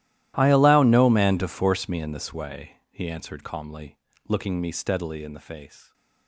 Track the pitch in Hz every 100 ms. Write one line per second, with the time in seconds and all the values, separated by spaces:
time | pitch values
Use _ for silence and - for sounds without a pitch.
0 | _ _ _ - 139 139 147 147 127 117
1 | 127 110 98 92 90 - 95 92 - 87
2 | 76 73 - 80 71 71 73 _ _ -
3 | 85 82 - 73 - 80 76 78 76 _
4 | _ _ - 107 101 90 85 - - 92
5 | 82 78 76 73 - 78 71 - _ _
6 | _ _